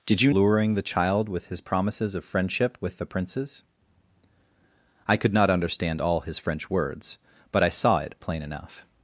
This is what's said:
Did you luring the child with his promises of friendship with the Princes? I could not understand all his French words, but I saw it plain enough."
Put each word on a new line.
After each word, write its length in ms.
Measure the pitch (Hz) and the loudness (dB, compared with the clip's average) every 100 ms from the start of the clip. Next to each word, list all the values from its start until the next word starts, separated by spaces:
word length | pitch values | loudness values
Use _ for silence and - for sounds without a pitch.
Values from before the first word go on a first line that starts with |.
Did 160 | - 104 | 2 2
you 100 | 135 | 4
luring 440 | 98 101 107 107 | 6 4 4 2
the 80 | 104 | 0
child 480 | - 90 90 101 104 | -2 0 2 2 0
with 180 | 90 - | -6 -6
his 140 | 87 | -10
promises 560 | - 92 101 - 107 95 | -4 -2 -2 -2 -4 -4
of 80 | |
friendship 540 | - 95 92 - 127 - | -4 -2 -2 -2 -4 -2
with 180 | 90 - | -10 -8
the 80 | 87 | -6
Princes? 580 | 95 92 131 139 - _ _ _ _ _ _ _ _ _ _ _ _ _ _ - | -4 -4 -6 -8 -12 _ _ _ _ _ _ _ _ _ _ _ _ _ _ 0
I 100 | 107 | 2
could 160 | 117 | 4
not 160 | 104 98 | 4 4
understand 500 | 92 85 - 85 80 | 4 0 -2 -2 -2
all 220 | 82 85 | 0 0
his 160 | 82 78 | -2 -6
French 320 | - 78 - | -6 -6 -4
words, 480 | 92 69 - - - _ _ _ | -2 -2 -6 -14 -16 _ _ _
but 100 | 101 | 2
I 80 | 87 | 2
saw 280 | - 123 85 | 2 2 2
it 180 | 73 - | -2 -10
plain 220 | - 82 | -6 -6
enough." 440 | 73 73 90 - _ _ | -6 -10 -12 -20 _ _